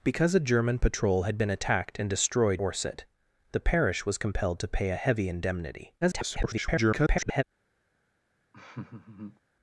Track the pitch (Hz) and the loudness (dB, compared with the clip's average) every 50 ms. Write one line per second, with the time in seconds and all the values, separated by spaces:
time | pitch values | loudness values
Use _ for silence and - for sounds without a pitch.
0 | _ 135 123 - 160 175 180 190 151 123 120 117 117 120 123 123 - 110 - - | _ 0 2 2 2 4 4 2 4 4 2 4 4 2 2 4 2 2 2 2
1 | - 101 92 92 90 107 107 107 110 101 98 - - - 117 95 87 - _ - | 2 4 4 4 2 0 0 0 0 0 0 -2 0 0 0 0 0 -4 _ -6
2 | 104 101 95 - - - - 123 117 104 95 92 101 92 - - - - - - | -4 -2 0 0 -2 0 2 2 2 2 2 0 -2 -4 -4 -4 -6 -8 -8 -10
3 | - _ _ _ _ _ _ _ _ _ - 107 _ - - 170 147 98 - - | -16 _ _ _ _ _ _ _ _ _ -6 0 _ 4 4 4 2 2 0 0
4 | - 104 98 - - 107 95 - 107 90 87 - - - - - 101 95 90 - | -2 -4 -4 -2 -4 -4 -2 -2 -2 -2 -2 -4 -6 -4 -2 -2 -2 -2 -4 -2
5 | - 135 120 107 98 92 87 85 92 95 90 87 82 69 - - - - _ _ | -2 -2 0 0 -2 -4 -4 -4 -4 -4 -4 -4 -6 -8 -10 -14 -18 -20 _ _
6 | 165 180 - - - - - - - - - 110 - - - 151 117 110 107 - | -2 0 0 -2 -8 -6 -2 -2 -2 -2 -2 -4 -2 -2 0 2 2 2 4 2
7 | 147 151 - 175 - - - 139 131 _ _ _ _ _ _ _ _ _ _ _ | 2 2 2 0 0 -2 -2 -2 -4 _ _ _ _ _ _ _ _ _ _ _
8 | _ _ _ _ _ _ _ _ _ _ _ - - - - 123 98 - 120 104 | _ _ _ _ _ _ _ _ _ _ _ -20 -20 -16 -14 -14 -14 -14 -16 -20
9 | - 110 107 95 104 104 - _ _ _ _ _ | -20 -20 -16 -16 -16 -16 -16 _ _ _ _ _